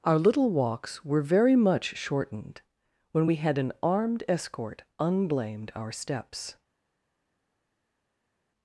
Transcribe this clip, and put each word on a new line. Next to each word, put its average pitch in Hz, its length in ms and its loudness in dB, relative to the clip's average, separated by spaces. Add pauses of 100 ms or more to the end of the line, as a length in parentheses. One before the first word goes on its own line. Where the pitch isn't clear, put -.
Our 160 140 4
little 240 320 4
walks 127 560 -2
were 151 160 0
very 202 340 4
much 202 400 2
shortened - 640 -6 (500)
when 160 160 2
we 165 100 2
had 147 220 0
an 131 240 -2
armed 220 480 0
escort - 540 -4 (160)
unblamed 147 760 -2
our 110 160 -8
steps. - 680 -10 (2000)